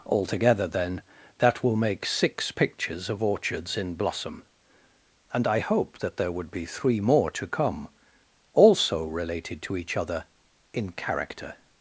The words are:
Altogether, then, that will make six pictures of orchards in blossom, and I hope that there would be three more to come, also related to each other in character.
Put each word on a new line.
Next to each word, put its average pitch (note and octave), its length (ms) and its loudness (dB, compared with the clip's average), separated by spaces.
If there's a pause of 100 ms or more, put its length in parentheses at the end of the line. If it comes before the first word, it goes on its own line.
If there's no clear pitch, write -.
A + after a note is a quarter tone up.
Altogether, G2+ 600 2
then, F2+ 340 -2 (360)
that - 260 4
will A#2 120 2
make A2 300 0
six - 460 -2
pictures - 600 -2
of G#2+ 140 -2
orchards F2 540 -2
in F#2 180 -4
blossom, E2 500 -4 (880)
and A#2+ 140 0
I A2 120 2
hope - 400 -2
that - 180 -6
there F2+ 140 0
would F2 200 -6
be E2+ 140 -6
three A#2 360 0
more G#2+ 300 4
to - 160 -6
come, F2+ 420 -4 (640)
also D#3 520 6
related E2 580 -6
to G2 140 -4
each F2 200 -6
other E2+ 280 -4 (480)
in G2 180 -4
character. D2 640 -6 (260)